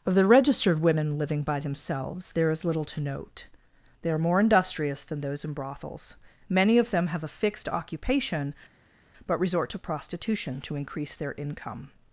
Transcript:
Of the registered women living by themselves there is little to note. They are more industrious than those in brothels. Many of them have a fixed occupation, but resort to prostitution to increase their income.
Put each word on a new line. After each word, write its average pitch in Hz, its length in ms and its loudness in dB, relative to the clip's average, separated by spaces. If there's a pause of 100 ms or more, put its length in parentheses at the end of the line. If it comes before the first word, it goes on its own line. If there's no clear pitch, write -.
Of 185 120 0
the 190 100 6
registered 214 560 6
women 151 380 2
living 147 240 -2
by 143 160 -2
themselves 139 720 -4
there 165 160 2
is 160 160 -2
little 160 200 0
to - 160 -6
note. 143 440 -8 (560)
They 165 80 -2
are 156 80 2
more 170 220 4
industrious 185 680 2
than 147 160 -6
those 143 240 -6
in 151 80 -6
brothels. - 640 -10 (340)
Many 196 300 6
of 233 100 2
them 175 180 2
have 156 160 -4
a 156 40 -8
fixed - 420 -4
occupation, 160 880 -2 (720)
but 165 120 0
resort 170 320 0
to 185 80 -8
prostitution - 840 -4
to 147 140 -6
increase 143 400 -6
their 143 200 -6
income. 143 540 -10 (220)